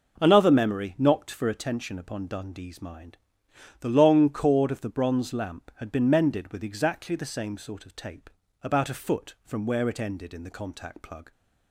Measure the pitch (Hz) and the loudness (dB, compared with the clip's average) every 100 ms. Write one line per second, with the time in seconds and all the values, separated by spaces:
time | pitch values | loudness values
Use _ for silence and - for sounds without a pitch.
0 | _ - 156 202 185 135 113 98 98 90 | _ 0 6 8 8 6 4 -2 -6 2
1 | 135 147 - - 117 107 135 120 - 95 | 4 4 -2 -4 -4 -4 -6 -6 -8 -12
2 | 90 104 92 95 95 92 90 87 87 80 | -10 -10 -8 -8 -10 -12 -14 -12 -14 -14
3 | 85 _ _ _ _ _ - _ 120 127 | -20 _ _ _ _ _ -20 _ 0 6
4 | 156 151 147 143 151 135 135 135 117 135 | 8 8 4 2 2 2 2 -2 -6 -2
5 | 127 127 117 120 101 85 - _ 110 135 | 0 0 -2 -6 -6 -10 -18 _ -6 0
6 | 123 156 160 107 90 98 107 101 156 170 | 4 4 2 -2 -8 -10 -10 -4 -4 -4
7 | - 170 135 - 107 101 - 101 - - | -8 -8 -6 -8 -8 -10 -12 -16 -16 -14
8 | 101 80 - _ _ _ 143 143 135 - | -14 -16 -20 _ _ _ -2 -2 -2 -6
9 | - 143 - - _ 113 107 120 120 110 | -4 -4 -4 -20 _ -6 -2 0 -2 -2
10 | 107 92 87 85 87 - 101 87 87 - | -8 -8 -12 -12 -14 -10 -12 -10 -16 -16
11 | - 80 82 _ _ _ _ | -16 -16 -18 _ _ _ _